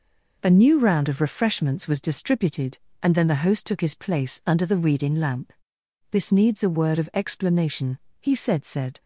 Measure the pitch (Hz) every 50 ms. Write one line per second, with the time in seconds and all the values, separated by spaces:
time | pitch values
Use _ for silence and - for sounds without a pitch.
0 | _ _ _ _ _ _ _ _ - 185 180 190 226 277 320 302 247 214 170 151
1 | 143 143 139 135 156 139 - - 226 220 - - 156 139 135 - - - 151 139
2 | - 165 143 - - - 269 - - 156 - - 135 131 - _ _ - - _
3 | - 175 165 170 165 160 156 139 156 185 214 - - - 208 - 175 156 - _
4 | - - 185 147 131 127 - - _ 175 160 160 185 170 202 180 165 156 143 135
5 | 143 143 151 160 160 143 127 123 - _ _ _ _ _ _ _ _ _ _ _
6 | _ _ - 202 - - 196 190 208 233 214 - 220 190 165 160 160 160 160 160
7 | 156 160 - 196 202 - - _ 190 180 175 175 165 151 - - 135 127 131 -
8 | - - _ _ _ 277 277 - - - 190 147 - - - 143 131 127 147 -
9 | _